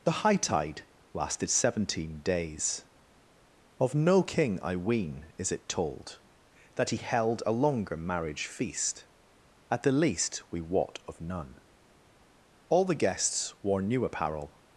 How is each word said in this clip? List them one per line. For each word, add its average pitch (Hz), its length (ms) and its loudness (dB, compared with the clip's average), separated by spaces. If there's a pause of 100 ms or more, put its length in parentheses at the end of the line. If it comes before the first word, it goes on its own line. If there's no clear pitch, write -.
The - 200 0
hightide 82 580 2 (320)
lasted 82 380 -2
seventeen 85 680 0
days. 85 640 -2 (920)
Of 131 140 2
no 170 300 6
king, 123 420 2
I 90 140 -2
ween, 87 600 -2
is - 140 -4
it - 160 -6
told, - 540 -6 (560)
that 127 140 0
he 117 60 -2
held 113 480 0
a 107 60 2
longer 117 460 0
marriage 82 500 -4
feast; - 600 -6 (600)
at 120 140 0
the 139 80 6
least 135 600 0
we 85 80 -4
wot 82 380 0 (100)
of - 100 -14
none. 82 420 -8 (1080)
All 180 160 6
the 185 100 2
guests - 680 0
wore 98 200 2
new 113 240 0
apparel. 76 580 -4 (160)